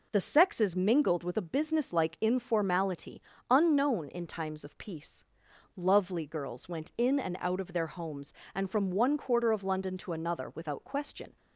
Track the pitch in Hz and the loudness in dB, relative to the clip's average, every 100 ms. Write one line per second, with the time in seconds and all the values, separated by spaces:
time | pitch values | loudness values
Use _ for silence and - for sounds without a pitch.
0 | _ 196 - 285 381 - 202 175 190 269 | _ 2 4 6 6 4 0 2 4 4
1 | 208 175 175 180 170 269 302 311 - 170 | 4 2 0 -4 -2 -2 0 0 2 2
2 | 160 - 220 247 - 220 202 180 196 175 | 0 0 0 0 0 0 2 0 0 -4
3 | - - - - _ 269 339 285 285 208 | -8 -14 -20 -20 _ 4 6 4 2 0
4 | 147 175 170 - 156 156 156 - - 156 | -4 -8 -8 -4 -4 -4 -6 -8 -10 -8
5 | - - - _ _ - _ - 175 202 | -10 -12 -14 _ _ -20 _ -4 4 4
6 | 185 175 147 156 135 123 - 170 156 - | 2 -4 -4 -4 -4 -6 -6 -8 -8 -2
7 | 247 277 180 175 185 180 180 170 160 180 | 0 2 -2 -4 -2 -4 -2 -2 -4 -6
8 | 165 143 139 - - 190 196 214 190 180 | -8 -6 -8 -10 -10 -6 -2 0 0 2
9 | 254 294 - 240 233 214 190 190 185 185 | 2 2 0 2 2 0 0 -2 -2 -6
10 | - 160 170 170 127 151 160 143 - 277 | -6 -4 -2 -4 -6 -6 -6 -6 -4 -4
11 | 294 - - - _ | -4 -8 -12 -16 _